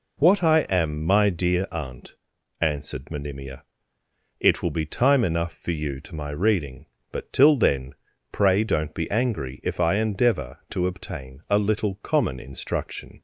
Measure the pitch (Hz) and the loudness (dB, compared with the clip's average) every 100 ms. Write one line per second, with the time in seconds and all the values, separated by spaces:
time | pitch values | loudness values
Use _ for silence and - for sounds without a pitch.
0 | _ _ 160 202 165 156 - 92 80 76 | _ _ 2 4 2 2 2 0 0 -2
1 | 80 104 104 85 90 90 95 82 69 64 | 2 4 4 2 0 0 0 -4 -6 -10
2 | - _ _ _ _ _ 80 73 - 69 | -16 _ _ _ _ _ -2 0 -4 -8
3 | 69 78 71 69 67 65 _ _ _ _ | -6 -6 -4 -6 -10 -12 _ _ _ _
4 | _ _ _ _ 98 - 87 78 78 - | _ _ _ _ 0 2 -2 -2 -4 0
5 | 131 139 95 82 85 - - 80 76 67 | 2 4 2 0 -2 -6 -4 -2 -2 -6
6 | - 80 73 73 104 98 71 65 - _ | -8 -8 -6 0 0 0 -2 -12 -18 _
7 | _ 69 - - 147 139 92 69 65 - | _ -8 -4 4 4 6 2 2 -6 -14
8 | _ _ _ - 101 95 110 80 78 - | _ _ _ 2 2 4 2 0 0 -4
9 | 82 110 127 92 65 67 90 - 85 101 | -2 0 0 -2 -6 -4 -6 0 0 2
10 | 110 95 120 90 62 64 _ 92 90 90 | 0 2 2 2 -6 -10 _ -2 -2 -2
11 | - 80 65 67 _ 104 101 107 104 95 | -8 -8 -8 -16 _ 0 2 0 -2 -4
12 | - 151 95 64 62 69 - 80 - - | -2 0 0 -4 -8 -10 -2 -4 -4 -12
13 | - - | -12 -16